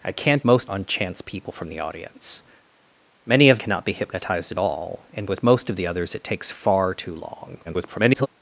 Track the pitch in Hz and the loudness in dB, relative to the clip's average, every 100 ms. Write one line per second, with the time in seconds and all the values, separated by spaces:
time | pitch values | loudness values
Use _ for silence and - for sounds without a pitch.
0 | 92 - 151 143 120 123 - 98 95 - | -6 -2 2 4 6 4 4 -6 -4 -4
1 | 92 90 - 95 - - 82 78 78 82 | -4 -4 -8 -10 -10 -12 -10 -6 -8 -8
2 | - - - - - _ _ _ _ _ | -14 -4 -2 -2 -6 _ _ _ _ _
3 | _ _ - 131 139 113 - 92 - 101 | _ _ 0 6 8 6 2 -2 -2 -4
4 | - 92 - 87 82 - 95 73 87 - | -6 -6 -4 -4 -2 -2 0 -2 -8 -10
5 | - - 101 95 117 123 - 95 87 87 | -12 -8 -6 0 4 4 2 -4 -2 -2
6 | 85 - - 107 - - - 95 92 95 | -4 -6 -6 -4 -4 -2 2 4 2 -2
7 | - 80 80 - - 87 - 87 - - | -8 -10 -12 -14 -16 -14 -6 -6 -6 2
8 | 117 135 131 _ | 4 4 0 _